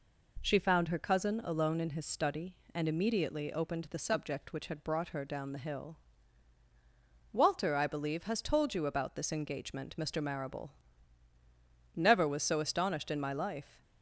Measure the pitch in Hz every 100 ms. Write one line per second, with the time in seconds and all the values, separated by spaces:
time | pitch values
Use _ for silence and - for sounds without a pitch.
0 | _ _ _ - - 202 190 180 170 165
1 | - 190 208 220 - 160 156 165 165 151
2 | - - 151 151 180 - - 175 160 160
3 | 208 220 156 151 147 - 165 165 165 160
4 | - 165 - 139 - 156 - 151 160 156
5 | 170 156 139 143 139 139 147 139 143 156
6 | - _ _ - - _ _ - - _
7 | _ - - 208 339 - 180 143 147 151
8 | 151 160 196 226 - 302 294 190 147 139
9 | 131 - 151 156 151 143 - 139 131 -
10 | 156 160 147 139 131 - - - - _
11 | - - - - - _ - - - -
12 | 175 226 151 143 - 156 151 - 190 160
13 | - 147 139 139 196 147 - - _ _